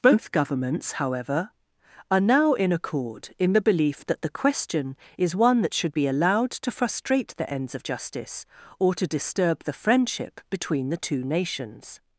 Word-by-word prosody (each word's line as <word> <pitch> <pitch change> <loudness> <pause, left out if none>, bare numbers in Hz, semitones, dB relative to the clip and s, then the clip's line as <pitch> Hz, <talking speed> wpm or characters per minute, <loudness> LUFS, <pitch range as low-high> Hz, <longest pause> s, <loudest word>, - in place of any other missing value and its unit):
Both 245 -3 +6
Governments, 140 0 -1
however, 140 - -2 0.6
are 190 0 +5
now 275 +9 +5
in 190 -7 +1
accord 140 -9 -4
in 185 0 +2
the 215 - +6
belief 155 -9 +2
that - - -2
the 160 - -1
question 155 - -1 0.2
is 180 -1 0
one 240 +2 +5
that - - -1
should 165 -4 0
be 145 -2 +2
allowed 185 - +2
to 250 - -4
frustrate 255 +1 -1
the - - -3
ends 135 -2 -5
of - - -7
justice - - -7 0.3
or 185 -1 +3
to 185 0 -2
disturb 165 +3 0
the 150 - -3
friendship 240 - +1
between 150 -8 -2
the 165 - -1
two 140 -6 -3
nations. 140 -6 -4
170 Hz, 165 wpm, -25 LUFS, 140-215 Hz, 0.6 s, Both